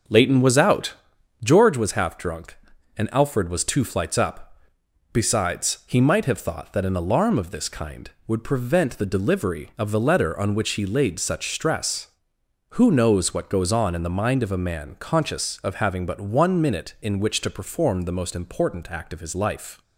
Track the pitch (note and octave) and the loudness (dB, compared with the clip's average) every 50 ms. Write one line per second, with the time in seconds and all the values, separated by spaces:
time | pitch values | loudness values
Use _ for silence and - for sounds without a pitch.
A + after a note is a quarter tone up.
0 | _ _ A2 A2+ C3 B2+ C3+ B2+ B2+ C3 A#2+ C#3 D#3+ G#3 - - - - - _ | _ _ 6 6 6 8 6 6 6 6 6 6 4 4 2 0 -2 -8 -12 _
1 | _ _ _ _ _ _ _ _ A2+ A2 D3 G3 A#3+ A3+ D#3 A#2+ G#2+ F#2+ - A2+ | _ _ _ _ _ _ _ _ 2 4 6 8 8 6 4 2 -2 -2 0 -2
2 | F#2 E2 - - - F2 E2 E2 E2 - - - _ _ - _ _ _ _ - | -2 -2 -4 -6 -8 -6 -6 -6 -12 -18 -20 -20 _ _ -20 _ _ _ _ -6
3 | G#2+ - - C3 C#3+ C#3+ - A2 F2+ E2+ F2 E2+ - - - - - - - G2 | -6 0 2 2 2 2 2 -2 0 0 -2 -4 -4 0 0 0 -2 0 -2 -4
4 | E2+ - - - G#2 E2 - - - - - _ _ _ _ _ _ _ _ _ | -4 -2 0 0 0 -2 -2 -10 -18 -20 -20 _ _ _ _ _ _ _ _ _
5 | _ _ _ A#2+ G#2+ - - A2 F#2 F2 E2+ - - - - - _ _ - B2 | _ _ _ 0 0 2 0 0 0 0 -4 -2 -4 -4 -4 -6 _ _ 2 4
6 | B2+ C#3+ F3 G#3+ G#3+ C#3+ G#2 - - - E2 D#2+ - - - G2+ F#2 F#2+ F#2+ F2 | 4 6 4 2 2 0 -2 -2 -4 -8 -8 -8 -14 -4 -4 -2 0 0 -2 -2
7 | E2 F2+ A2+ D3+ G3+ A#3+ G#3 A#2+ F2 E2+ E2+ D2 - - - - D#2+ D2+ C2 B1 | 0 2 2 2 2 2 2 0 -2 -4 -8 -10 -10 -10 -8 -8 -10 -10 -10 -14
8 | - - _ _ _ - A2+ A2+ - - C#3 B2+ B2 A#2+ D#3+ F3+ E3 B2 - - | -18 -20 _ _ _ -4 -4 -4 -2 -2 -2 -2 0 2 2 2 2 0 -2 -4
9 | G#2 F#2+ G2+ F#2+ G2 C3+ F#3+ F#3+ - F#2 E2+ D#2 C2+ - _ - G#2+ G#2 G#2+ G#2+ | -4 -2 -2 0 2 0 0 0 0 -4 -4 -6 -10 -14 _ -6 -4 -2 0 0
10 | A2+ C#3+ F3 F#3 - D#2+ - - G2+ G#2 G2+ G#2+ G#2 - - - G2+ F#2+ G#2 C#3 | 2 2 2 2 2 0 -2 -2 -2 0 0 0 -2 -2 -2 -4 -4 -2 0 0
11 | C#3+ G2+ D#2+ - - - F#2+ - - - - - - D#3+ C#3+ F#2 - - - - | 0 0 -2 -4 -4 -6 -4 -6 -6 -8 -8 -4 -2 -2 -2 -2 -4 -6 -6 -8
12 | - _ _ _ _ _ _ _ _ _ _ _ _ _ - - A#3+ B3 F3 B2 | -10 _ _ _ _ _ _ _ _ _ _ _ _ _ 2 4 4 6 6 6
13 | A2+ A#2 G#2+ F#2+ F2 - - F2+ E2+ _ - F#2+ F2+ E2+ A2 A#2 A2+ F2+ E2+ E2+ | 6 6 4 4 2 0 -4 -4 -4 _ 0 0 2 2 2 0 0 0 -2 -2
14 | E2+ F2 F2+ G2 G#2+ A#2+ C3+ C3 A#2 G2 G2 F2+ F2+ F2 E2+ D#2 D2 D2 - _ | -2 -2 0 0 0 0 2 0 0 0 -2 -2 -2 -4 -4 -6 -8 -12 -14 _
15 | - - D#3+ D#3+ D#3 - F2 - - - - - - G2+ - - A2 G2+ F#2 F2+ | -6 0 0 0 0 0 -6 -6 -6 -8 -8 -6 -6 -6 -4 -2 -2 -2 -2 -2
16 | F2+ E2+ F2 - G2+ G2 G#2+ C3+ E3 F#3 F#3+ F3 D#3 D3 G#2 D#2 - - - _ | -4 -4 -6 -6 -6 -2 2 2 2 2 2 2 0 0 -2 -4 -6 -12 -18 _
17 | - G#2+ G2+ G2 G#2 A2 - - - G#2+ - - G2 - - - E3+ C3+ F#2+ F2+ | -4 -4 -2 0 -2 -2 -2 -2 -4 -4 -6 -6 -12 -10 -4 -2 0 0 0 0
18 | F2 F2 F2 F#2 F2+ - - F#2+ F2 - - - E3+ E3 - F2 D#2+ - F2 E2 | -2 -4 -4 -4 -6 -6 -6 -10 -10 -10 -4 -2 -2 -2 -2 -6 -10 -10 -10 -10
19 | - - - E2+ F2+ D#2 - F2+ G2+ G#2 D2+ - - - - _ _ _ _ | -10 -10 -12 -12 -10 -8 -4 -4 -2 -2 -4 -6 -12 -18 -18 _ _ _ _